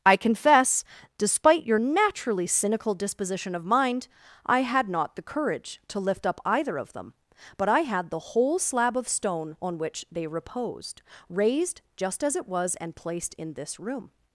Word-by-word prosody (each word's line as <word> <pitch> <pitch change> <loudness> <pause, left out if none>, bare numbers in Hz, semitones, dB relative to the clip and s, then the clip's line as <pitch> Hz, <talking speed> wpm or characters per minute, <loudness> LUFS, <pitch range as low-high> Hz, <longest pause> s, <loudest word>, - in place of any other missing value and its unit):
"I 195 0 +10
confess, 255 +5 +6 0.3
despite 310 - +5
your 225 -2 +4
naturally 250 - +2
cynical 215 +1 +2
disposition 190 -1 -4
of 170 0 -6
mind, 250 +3 +2 0.4
I 250 +1 +4
had 260 -2 +1
not 170 -3 -2
the 190 - -10
courage 300 - -4
to 200 - -5
lift 195 0 -2
up 180 - -1
either 300 - +1
of - - -8
them; - - -13 0.4
but 195 -1 -1
I 220 - +6
had 185 - -2
the 165 - -5
whole 260 - +1
slab 245 -5 +2
of 255 -1 -2
stone 160 -7 -2
on 180 -2 -5
which 160 0 -6
they 170 -1 -5
reposed, 165 +10 -8 0.3
raised 245 - 0 0.2
just 190 +5 -4
as 290 +4 +1
it 360 - -5
was 180 -1 -1
and 165 0 -10
placed 170 0 -6
in 160 -1 -11
this 145 +3 -9
room. 245 +7 -8
210 Hz, 175 wpm, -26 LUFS, 180-255 Hz, 0.4 s, I